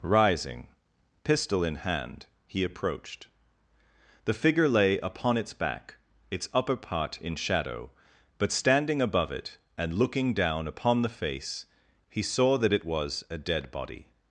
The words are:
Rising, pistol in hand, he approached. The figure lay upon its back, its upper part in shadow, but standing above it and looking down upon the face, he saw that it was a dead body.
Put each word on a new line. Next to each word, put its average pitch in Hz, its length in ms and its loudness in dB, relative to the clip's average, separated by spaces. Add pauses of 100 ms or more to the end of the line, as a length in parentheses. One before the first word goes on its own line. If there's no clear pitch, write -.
Rising, 85 600 2 (580)
pistol 101 400 0
in 80 120 0
hand, 73 500 -6 (220)
he 95 160 -2
approached. - 640 -6 (960)
The 110 80 0
figure 160 340 4
lay 101 300 6
upon - 400 -2
its 110 160 -6
back, - 440 -6 (340)
its - 240 -6
upper 127 200 2
part - 460 -4
in 82 140 -4
shadow, 67 560 -2 (480)
but 101 120 2
standing 147 480 2
above 90 320 0
it - 280 -10 (180)
and 85 160 -2
looking 123 400 0
down 80 340 0
upon 120 360 2
the 113 60 -2
face, - 580 -8 (420)
he 107 140 -4
saw 131 340 2
that 110 160 4
it 101 120 0
was 78 440 -4
a 82 80 -8
dead 76 320 -4
body. 65 380 -10 (240)